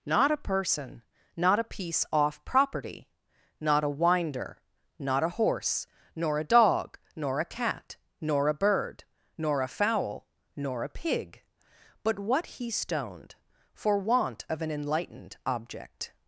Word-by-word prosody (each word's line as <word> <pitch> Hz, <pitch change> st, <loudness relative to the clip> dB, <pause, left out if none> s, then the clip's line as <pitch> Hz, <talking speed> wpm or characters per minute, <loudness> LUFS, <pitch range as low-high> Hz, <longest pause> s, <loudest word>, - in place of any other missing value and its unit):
Not 280 Hz, +6 st, +4 dB
a 305 Hz, -, +2 dB
person, 170 Hz, -, -1 dB, 0.3 s
not 185 Hz, +5 st, +4 dB
a -, -, +2 dB
piece 180 Hz, -7 st, -1 dB
off 150 Hz, -1 st, +2 dB
property, 270 Hz, +1 st, +1 dB, 0.5 s
not 150 Hz, -1 st, +3 dB
a 145 Hz, -, +1 dB
winder, 165 Hz, -2 st, +1 dB, 0.4 s
not 135 Hz, +1 st, 0 dB
a 165 Hz, -, +2 dB
horse, 220 Hz, +6 st, 0 dB, 0.3 s
nor 155 Hz, -2 st, 0 dB
a 155 Hz, -, -2 dB
dog, 230 Hz, +3 st, +5 dB, 0.2 s
nor 140 Hz, -3 st, -1 dB
a -, -, 0 dB
cat, 235 Hz, +5 st, -4 dB, 0.2 s
nor 150 Hz, -2 st, +1 dB
a 150 Hz, -, +3 dB
bird, 200 Hz, +5 st, +1 dB, 0.3 s
nor 150 Hz, -4 st, 0 dB
a 130 Hz, -, 0 dB
fowl, 205 Hz, -, -1 dB, 0.3 s
nor 130 Hz, -4 st, -3 dB
a -, -, -4 dB
pig, 330 Hz, -, -4 dB, 0.6 s
but 220 Hz, -1 st, +1 dB
what 250 Hz, -, +1 dB
he 240 Hz, -2 st, -7 dB
stoned, -, -, -3 dB, 0.4 s
for 205 Hz, -1 st, +1 dB
want 235 Hz, +6 st, +1 dB
of 160 Hz, 0 st, -3 dB
an 160 Hz, -1 st, -2 dB
enlightened 150 Hz, +3 st, -4 dB
object. 120 Hz, -3 st, -5 dB
165 Hz, 145 wpm, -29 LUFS, 145-210 Hz, 0.6 s, dog